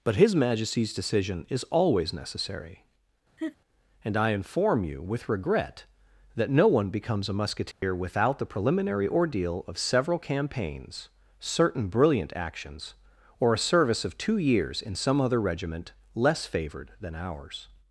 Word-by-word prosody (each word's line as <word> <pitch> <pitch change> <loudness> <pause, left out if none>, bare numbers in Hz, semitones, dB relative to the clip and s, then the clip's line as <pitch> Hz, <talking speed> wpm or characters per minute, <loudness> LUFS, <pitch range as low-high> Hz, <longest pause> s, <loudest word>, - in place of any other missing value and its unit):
But - - +1
his 205 +1 +7
majesty's 115 -4 +1
decision 95 -3 -2
is 130 -3 -3
always 170 +2 +3
necessary; - - -8 1.2
and 110 -2 -3
I 110 0 +3
inform 125 - +1
you 70 -5 -8
with 115 +7 -5
regret 95 -4 -1 0.5
that - - -1
no 155 +10 +7
one 100 - +3
becomes 105 -1 -3
a 100 - -4
Musketeer 95 -2 -3
without 90 0 0
the - - -4
preliminary 100 0 0
ordeal 95 - -1
of - - -10
several 135 +7 +2
campaigns, 135 - -6 0.3
certain 135 -10 +1
brilliant 130 - +3
actions, - - -9 0.5
or 120 -3 +4
a - - -4
service 155 -11 +3
of - - -7
two 220 +1 0
years 140 - +1
in 100 -4 -8
some 135 +8 +2
other 125 -2 +2
regiment 85 -3 -5 0.2
less 145 +7 +2
favored 80 -3 -6
than 85 -3 -9
ours." 80 -4 -10
110 Hz, 145 wpm, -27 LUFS, 95-140 Hz, 1.2 s, his